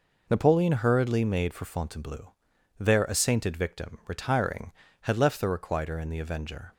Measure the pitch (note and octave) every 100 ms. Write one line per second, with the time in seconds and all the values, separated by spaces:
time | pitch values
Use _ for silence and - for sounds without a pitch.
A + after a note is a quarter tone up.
0 | _ _ _ A#2 D3 E3 F3 C3 A#2+ B2
1 | B2 A#2 A2 F#2 F2 - - F2 D#2 D#2
2 | D2 C#2 - _ _ _ _ _ G#2 G#2+
3 | - - - A#2+ G2+ E2 F2 - D#2+ F2
4 | - F2 - C3 G2+ - - _ _ _
5 | - A2 D3 - G2+ F2 - E2 D#2 D#2+
6 | D#2+ D#2+ D#2+ D#2+ D#2 C#2+ -